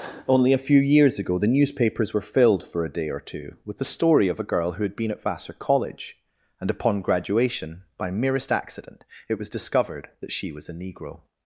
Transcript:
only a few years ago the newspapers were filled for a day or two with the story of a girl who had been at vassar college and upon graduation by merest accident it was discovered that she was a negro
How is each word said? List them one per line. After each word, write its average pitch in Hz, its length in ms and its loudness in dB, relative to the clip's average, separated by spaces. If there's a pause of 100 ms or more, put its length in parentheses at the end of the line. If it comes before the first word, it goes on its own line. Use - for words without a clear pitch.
(260)
only 131 260 4
a 131 40 4
few 143 220 4
years 139 400 4
ago 92 180 0
the 95 100 2
newspapers 120 640 0
were 104 80 0
filled 117 420 4
for 85 220 -4
a 76 60 -6
day 78 180 -4
or 71 100 -4
two - 460 -12
with 104 120 -10
the 135 80 -2
story 156 420 4
of 87 120 -2
a 107 40 -4
girl 90 300 -2
who 101 100 -4
had 98 120 -4
been 113 160 -4
at 104 100 -8
vassar - 320 -4
college - 680 -4 (380)
and 95 100 -2
upon 104 320 0
graduation 92 840 -2 (140)
by 92 140 -4
merest 131 400 -2
accident - 520 -6 (260)
it 110 80 0
was 104 120 -8
discovered 107 600 -2 (100)
that - 120 -8
she 87 200 -4
was 73 180 -12
a 82 40 -10
negro 82 480 -12 (240)